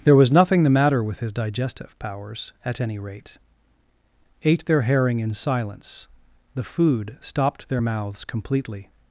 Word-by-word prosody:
There 145 -1 +9
was 135 -2 +8
nothing 180 +2 +6
the 150 - +5
matter 135 -2 +4
with 105 -2 -6
his 115 -2 -5
digestive 120 +3 -5
powers 105 +2 -10
at 125 -1 -5
any 110 -4 -4
rate. 100 0 -13 1.1
ate 160 +2 +3
their 155 -4 +3
herring 125 -1 +2
in 110 -1 -3
silence; 110 -2 -4 0.5
the 125 - -5
food 125 -11 0
stopped 140 -1 -2
their 125 -2 -1
mouths 105 -3 -4
completely. 110 -4 -5
120 Hz, 150 wpm, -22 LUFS, 110-135 Hz, 1.1 s, There